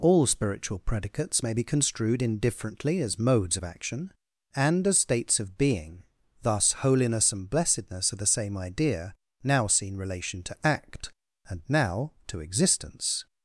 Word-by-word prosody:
All 170 -2 +6
spiritual 105 -2 -1
predicates 115 +7 -2
may 115 -2 -2
be 120 +1 -2
construed 125 -3 0
indifferently 120 - -2
as 110 - -3
modes 110 -7 +2
of 95 - -7
Action 115 - -8 0.4
and 155 +8 +2
as 195 -2 +5
states 120 -4 +3
of 95 -3 -10
Being, 90 - -1 0.4
Thus 100 -2 +4
Holiness 125 -5 +3
and 95 -3 -10
Blessedness 95 - +1
are - - -10
the 105 - -8
same 100 -1 +2
idea, 95 - -3 0.3
now 135 -4 +2
seen 100 0 +3
relation 95 -1 -7
to - - -10
act - - -2 0.3
and 90 -4 -11
now 150 -1 0 0.2
to - - -9
existence. 180 - +1
110 Hz, 145 wpm, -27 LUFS, 95-140 Hz, 0.4 s, All